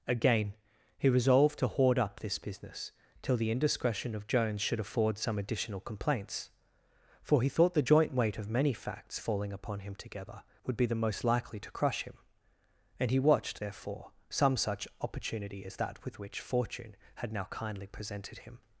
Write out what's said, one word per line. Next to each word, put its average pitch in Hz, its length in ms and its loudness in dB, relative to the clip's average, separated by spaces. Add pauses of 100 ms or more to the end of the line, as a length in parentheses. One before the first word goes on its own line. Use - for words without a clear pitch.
Again, 113 480 2 (420)
he 139 120 4
resolved 131 500 6
to 127 80 2
hoard 127 320 4
up 104 200 -2
this - 200 -6
business, - 520 -10 (300)
till 127 160 0
the 110 140 2
indiscretion 117 640 0
of 104 120 -6
Jones 110 340 2
should - 180 0
afford 110 380 0
some 107 200 -2
additional 101 420 -4
complaints; 110 720 -4 (720)
for 131 220 4
he 135 60 2
thought 175 260 4
the 147 80 4
joint 151 320 6
weight 113 240 2
of 101 100 -6
many 127 240 2
facts - 480 -8
falling 101 320 -2
upon 101 280 -6
him 98 140 -10
together, - 500 -12 (220)
would 117 120 -2
be 123 80 4
the 113 100 0
most 113 300 0
likely 117 340 0
to - 120 -12
crush - 320 0
him; - 140 -12 (800)
and 120 140 0
he 131 80 4
watched, 135 420 4
therefore, - 540 -8 (160)
some 135 300 2
such - 280 -2 (140)
opportunity 101 640 -6
as - 120 -10
that 107 280 -6
with - 140 -8
which 101 240 -10
fortune 110 520 -4 (200)
had 107 180 -6
now 101 120 -2
kindly 101 420 -6
presented - 540 -10
him. 113 180 -16 (220)